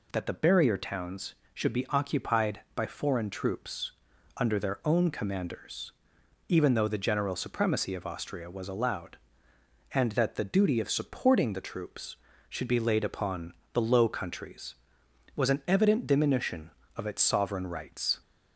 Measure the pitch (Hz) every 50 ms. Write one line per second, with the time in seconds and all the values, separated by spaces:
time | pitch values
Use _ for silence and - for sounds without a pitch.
0 | _ _ - 113 - - 95 - - 165 190 185 160 120 101 90 - - 101 92
1 | 90 90 95 95 - - - _ _ _ _ - - 135 113 123 127 - - 139
2 | 143 - - 135 - - 117 113 110 107 104 - - _ _ - 113 - - -
3 | - 147 135 120 110 101 - - - 120 90 - _ - - - - - _ _
4 | _ _ _ _ _ - _ - 127 113 107 101 101 95 95 - - 151 160 175
5 | 180 170 - - 113 98 98 95 90 85 - - - - - - - - _ _
6 | _ _ _ _ _ _ _ _ _ _ 180 165 147 139 123 117 107 104 107 98
7 | 98 117 107 104 104 98 90 - - - - - 208 196 143 107 - - 92 90
8 | - 87 82 - - - - 87 85 87 90 95 92 95 95 104 120 123 104 87
9 | 85 - - - _ _ _ _ _ _ _ _ _ _ _ _ _ _ - 139
10 | 127 117 107 123 113 104 - - 104 95 - 185 202 165 127 113 101 - - -
11 | - - - - - 254 262 208 151 113 98 95 - - - 92 90 - _ -
12 | - - - _ _ _ _ _ _ _ - - 135 113 123 117 113 113 110 110
13 | 107 101 - - 107 98 92 87 82 82 - _ _ _ _ 120 113 113 127 120
14 | 117 110 - - - 87 82 - - 85 - - - - - _ _ _ _ _
15 | _ _ _ _ _ - - - 135 123 139 151 _ - 190 190 214 208 214 -
16 | 156 127 143 143 151 147 135 123 - - - 82 80 85 _ _ _ _ _ -
17 | 104 107 101 - - - - 104 101 95 101 92 92 90 85 78 80 85 _ -
18 | - - - - _ _ _ _ _ _ _